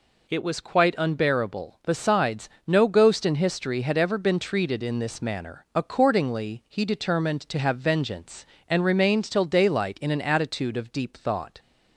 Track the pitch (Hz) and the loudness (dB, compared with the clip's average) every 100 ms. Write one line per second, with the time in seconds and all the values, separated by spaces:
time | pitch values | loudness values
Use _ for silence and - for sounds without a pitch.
0 | _ _ _ 160 175 156 - 180 175 170 | _ _ _ -6 -4 -8 0 2 2 2
1 | 160 151 147 131 110 98 82 _ - 165 | -2 2 2 2 -2 -6 -12 _ -6 -2
2 | - 208 127 110 - _ - 185 220 202 | 0 2 0 -4 -14 _ 0 4 4 6
3 | 220 202 185 147 185 - 135 123 131 156 | 6 4 0 0 0 -2 -4 -2 0 0
4 | 175 214 190 185 - 202 170 120 120 120 | 0 0 0 0 -2 -2 0 -2 -2 -4
5 | 113 - 117 101 82 - _ 165 - - | -4 -4 -4 -4 -8 -16 _ -6 -4 2
6 | 269 220 131 113 107 113 _ - 208 214 | 4 4 0 -4 -6 -10 _ -6 -2 -2
7 | - 170 160 151 - 156 139 127 147 160 | 0 0 0 -4 -4 -2 0 0 0 0
8 | 131 90 - - - - _ 170 180 185 | -2 -6 -12 -20 -20 -20 _ 0 2 2
9 | 196 214 - 208 175 180 196 131 98 - | 2 2 0 -2 2 4 4 2 -2 -4
10 | 147 147 131 156 156 - 127 117 117 143 | -4 -2 0 0 0 -4 -4 -4 -6 -6
11 | 123 - - 101 78 - _ _ _ | -6 -6 -4 -4 -6 -18 _ _ _